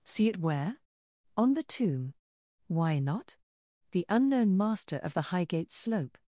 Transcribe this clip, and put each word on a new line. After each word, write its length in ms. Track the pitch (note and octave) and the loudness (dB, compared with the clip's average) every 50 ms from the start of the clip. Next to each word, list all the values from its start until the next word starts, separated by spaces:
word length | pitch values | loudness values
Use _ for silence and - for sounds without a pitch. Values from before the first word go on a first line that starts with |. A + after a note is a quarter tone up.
| _ | _
"See 240 | - - - G#3+ A3+ | -4 0 2 2 2
it 80 | G#3 | 2
where?" 420 | F#3 D#3+ D#3+ D3+ C#3+ C#3+ F#3 C4+ _ _ _ _ _ _ _ _ _ _ _ _ | 0 -2 -2 0 0 -2 -4 -6 _ _ _ _ _ _ _ _ _ _ _ _
"On 180 | - A3+ C4 C4+ | 2 4 4 2
the 100 | D#4+ D4+ | 2 -2
tomb. 500 | - - - B3 F#3 C#3 C3 C3 C3+ - _ _ _ _ _ _ _ _ _ _ | -6 -4 0 0 0 0 -2 -4 -8 -10 _ _ _ _ _ _ _ _ _ _
Why 320 | _ E3+ E3 E3 E3 D#3 D3 | _ -2 0 2 2 2 0
not? 360 | C3+ C3+ D#3 A#3+ - - - _ _ _ _ _ _ _ _ _ _ _ | 0 0 -2 -4 -8 -12 -20 _ _ _ _ _ _ _ _ _ _ _
The 140 | - F3+ E3 | -4 -4 0
Unknown 480 | - G3+ A#3 C4+ C4+ C#4 B3+ A#3 G#3 F#3 | 2 2 2 4 4 4 4 4 4 4
Master 420 | F#3+ G#3 G#3+ A3 - - - D#3 | 4 2 2 0 -2 -4 -6 -6
of 180 | - - D#3 - | -6 -6 -2 -2
the 180 | D#3+ D3+ - F3+ | -2 -2 0 -2
Highgate 380 | F3+ F3 - F3 E3 E3+ _ | -2 -2 0 -2 -4 -2 _
Slope! 480 | - - - A#3 A3+ G3+ C#3 B2 _ _ _ _ _ | -4 -2 -2 -2 -2 -2 -4 -6 _ _ _ _ _